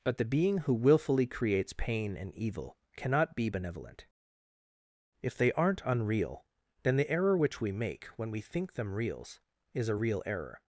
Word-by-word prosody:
But 125 -1 0
the 120 - +1
being 175 - +3
who 145 -5 +1
willfully 135 +1 +5
creates 100 -6 0
pain 110 -5 -3
and 95 0 -9
evil 110 -2 -6 0.2
cannot 150 +5 +1
be 115 -2 0
benevolent. 90 -5 -7 1.2
If - - -4
they 125 0 +5
aren't 190 +5 +2
unreal, 110 -4 0 0.4
then 130 - +4
the 140 +2 +3
error 185 +5 +4
which 150 -5 +2
we 110 -4 -1
make 110 +3 -5
when 110 -1 -5
we 110 0 -5
think 175 - -5
them 105 -5 -5
reals 105 - -5 0.3
is 115 -3 -1
a 105 - +1
real 110 0 0
error. - - -6
120 Hz, 170 wpm, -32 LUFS, 110-145 Hz, 1.2 s, willfully